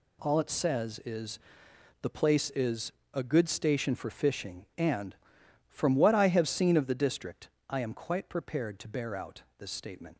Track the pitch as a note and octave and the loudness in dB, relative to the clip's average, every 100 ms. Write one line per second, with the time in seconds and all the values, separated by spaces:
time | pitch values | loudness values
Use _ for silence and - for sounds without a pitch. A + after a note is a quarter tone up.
0 | _ _ D3 D#3 D#3 - E3+ B2+ A2+ G#2+ | _ _ 0 2 0 -2 0 0 -4 -8
1 | B2 A2 G#2+ - - - - - - _ | -8 -8 -8 -12 -18 -20 -20 -20 -20 _
2 | - - D3+ D3+ - - B2+ A2+ - _ | -8 2 4 4 2 -2 -2 -2 -8 _
3 | _ C#3 B2+ D#3 E3+ - D#3 C#3+ - B2 | _ -6 2 4 4 0 0 2 0 -2
4 | A#2 - C#3+ - G2+ F2+ - - E3 A2 | -4 0 0 0 -10 -14 -16 -2 0 0
5 | G2 - _ _ _ _ _ - C#3+ C3 | -4 -12 _ _ _ _ _ 0 2 6
6 | F#3 A3 G3 F3+ D#3+ - F3+ E3+ B2+ B2+ | 6 6 6 4 2 2 4 4 2 0
7 | C#3 - F2+ - - _ - C3+ A2+ A2 | 0 -2 -12 -14 -20 _ -8 -6 -6 -8
8 | - F3+ - F3 - D3 A2 G2+ A2+ A#2+ | -6 -6 -4 -8 -4 -6 -6 -8 -8 -6
9 | A#2 F#2+ E2 - _ _ G2+ - G#2+ F2+ | -6 -6 -8 -14 _ _ -12 -10 -12 -12
10 | E2 | -14